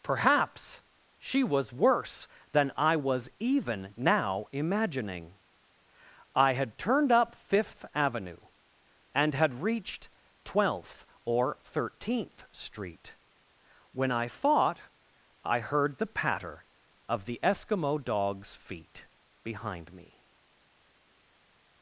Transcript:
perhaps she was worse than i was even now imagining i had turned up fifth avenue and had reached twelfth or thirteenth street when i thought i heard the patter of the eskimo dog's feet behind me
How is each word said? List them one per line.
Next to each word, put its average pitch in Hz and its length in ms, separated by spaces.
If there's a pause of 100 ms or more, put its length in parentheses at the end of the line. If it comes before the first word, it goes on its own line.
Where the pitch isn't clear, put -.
perhaps 156 760 (360)
she - 260
was 139 300
worse 185 540 (240)
than 139 240
i 156 200
was 131 420
even 123 580
now 117 560
imagining 135 840 (1000)
i 135 200
had 123 260
turned 269 320
up 233 240
fifth - 580
avenue 113 440 (760)
and 147 220
had 139 180
reached 190 560 (340)
twelfth 135 640 (180)
or 123 380
thirteenth - 920
street - 640 (760)
when 131 200
i 120 160
thought 175 560 (600)
i 117 160
heard 143 400
the 214 80
patter 90 580 (440)
of 107 160
the 120 180
eskimo 156 600
dog's 101 520
feet - 520 (360)
behind 98 500
me 85 320 (1600)